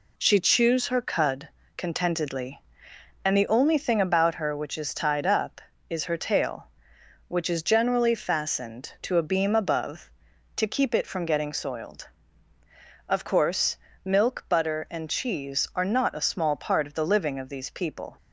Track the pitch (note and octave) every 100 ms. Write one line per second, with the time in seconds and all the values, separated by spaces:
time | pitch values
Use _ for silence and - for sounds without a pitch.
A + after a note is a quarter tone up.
0 | _ _ - G#3 - - A#3+ B3+ - B3
1 | A#3+ - D3 C3+ D#3 _ _ - F3 E3
2 | F3+ E3 D3 C3+ B2+ D3+ _ _ - -
3 | - - F#3+ G3 G3+ A3+ D4 D#4 - A3
4 | F#3 E3+ E3 E3 D3+ D3 D3 - D3 -
5 | D3+ D3 D#3+ G3 C3+ - - _ _ E3
6 | - E3+ - G3 B2 - - _ _ -
7 | - - _ F3 E3 E3+ - A3 A#3+ B3
8 | A#3 A3+ - D#3+ D3+ - A#2 A2+ - -
9 | - F3 D#3 F#3+ G3 A3 F#3 C3+ - E3
10 | - _ - _ _ - G#3 - C4+ G#3+
11 | - F#3 E3 D3+ D3 - C#3+ A#2+ G#2 -
12 | - _ _ _ _ _ _ - - -
13 | - F#3+ - F#3 D#3 F#3+ - - - -
14 | F#3 F#3+ A#3 - _ E3+ D#3+ D#3 - E3+
15 | D#3+ - B3+ E3+ C#3 C3+ - - F#3 A#3+
16 | A3 - - - D#3 D3 - F3+ D3 D3+
17 | D#3 G3+ D#3+ C3+ C3 C3+ C3 - E3 -
18 | - C#3+ _